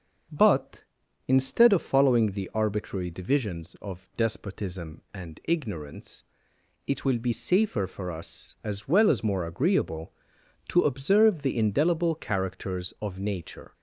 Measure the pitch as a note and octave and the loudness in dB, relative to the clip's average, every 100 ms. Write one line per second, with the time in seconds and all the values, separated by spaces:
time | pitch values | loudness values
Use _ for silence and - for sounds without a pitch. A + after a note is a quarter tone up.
0 | _ _ _ D3+ G#3 C3 - - _ _ | _ _ _ 2 4 4 -2 -20 _ _
1 | _ _ - C3 - - A#3 G3 - C3+ | _ _ 2 2 2 4 6 6 2 2
2 | C#3 A#2+ G#2+ G2+ F#2+ A2 G#2+ G#2 - G2 | 4 4 2 0 -4 0 0 -2 -4 -4
3 | F2+ E2 F#2 C#3 A2 E2+ E2 - G2+ F#2 | -4 -6 -2 -2 0 -6 -8 -10 -10 -10
4 | _ - A2+ - G2 - G2 F2+ E2 E2 | _ -2 -2 0 -8 -6 -6 -4 -8 -10
5 | _ G2 F2 D#2+ - E3 A#2+ E2+ D2 F#2 | _ -10 -10 -8 -2 -2 -2 -6 -8 -10
6 | - - _ _ _ _ _ _ - C3+ | -12 -16 _ _ _ _ _ _ -6 -2
7 | C3+ A#2+ A#2+ A#2 - F#3+ A3 - F#2 - | 0 0 0 -2 2 2 2 -2 -4 -4
8 | F#2 E2 E2+ - - _ A2 G2+ - F3+ | -6 -6 -8 -10 -12 _ -6 -6 0 4
9 | A3 A2+ G#2+ F#2+ E2+ E2+ D#3 F#3 F2 D#2+ | 4 2 0 0 -2 0 0 2 0 -6
10 | E2 _ _ _ _ _ - F3 C#3+ C3 | -8 _ _ _ _ _ 0 2 2 -2
11 | - G#3 A3 E3+ C#3 A#2 A2 A2+ E3 D#3+ | 2 4 4 2 -2 2 2 2 2 2
12 | E3+ D#3+ - G2 F#2+ - G2+ F#2 F2+ - | 0 -2 -2 -2 -2 -4 -4 -4 -6 -6
13 | G#2 F#2 G2+ F#2+ - - - _ | -6 -2 -4 -4 -6 -14 -16 _